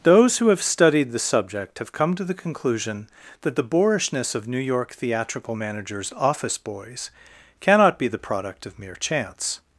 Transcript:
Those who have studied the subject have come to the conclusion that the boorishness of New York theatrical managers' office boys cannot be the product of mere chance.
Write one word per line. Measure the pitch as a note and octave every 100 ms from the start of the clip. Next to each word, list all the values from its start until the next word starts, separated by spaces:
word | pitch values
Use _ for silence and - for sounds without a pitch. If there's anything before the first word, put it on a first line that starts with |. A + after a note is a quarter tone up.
Those | E3+ F#3+ A#3+ -
who | A3+
have | F#3+
studied | - - E3 D3+ B2+
the | A#2
subject | - A#2+ F#2+ G2+ F#2+ -
have | A2+
come | - D#3
to | F3+
the | F#3
conclusion | F3+ E3+ C#3+ C3+ A2+ A2+ G#2 G#2+ _ - -
that | D#3
the | C3
boorishness | A#2 E3 G#3 G#3+ - C#3 A#2+
of | A#2 G#2+
New | B2+
York | C3 B2+ B2
theatrical | - B2 A2+ A2+ C3 -
managers' | A2 G#2+ G#2 G2+ G2+ G2 A3
office | C3+ D3 A#2 -
boys | - G2+ G#2 B2+ - _ - - _ _
cannot | - G#3 G3 -
be | B2
the | G#2+
product | - G2+ F#2+ - G2+
of | G2
mere | F#2+ F2
chance. | - D3+ G2 - - - _